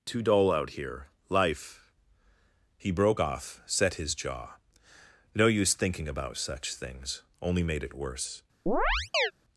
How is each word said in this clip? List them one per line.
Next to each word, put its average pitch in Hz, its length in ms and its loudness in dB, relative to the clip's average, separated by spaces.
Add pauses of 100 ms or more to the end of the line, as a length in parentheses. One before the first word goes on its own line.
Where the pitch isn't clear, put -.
"Too 120 160 -4
dull 101 300 6
out 73 200 0
here. 67 400 -10 (200)
Life" - 640 0 (840)
He 101 140 -2
broke 98 300 4
off, 69 480 -4
set - 280 0
his 71 200 -6
jaw. 64 420 -8 (800)
No 110 120 6
use 104 280 4
thinking 87 340 -2
about 67 280 -8
such - 380 -8
things. 65 480 -10 (180)
Only 87 220 2
made 76 200 -2
it 69 120 -10
worse. 65 480 -8 (1120)